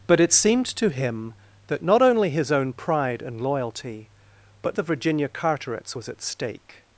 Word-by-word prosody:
But 170 -2 +6
it 170 0 +5
seemed 235 +4 +6
to 225 -3 0
him 120 - -5 0.3
that 145 - -4
not 210 +8 +5
only 235 -7 +5
his 150 -1 -2
own 135 -3 +1
pride 130 -4 -2
and 120 -3 -11
loyalty 120 -4 -5 0.5
but - - -5
the - - -1
Virginia 155 -2 -1
Carterets' 155 0 -4
was - - -11
at - - -12
stake. - - -8
145 Hz, 170 wpm, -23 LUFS, 125-170 Hz, 0.5 s, But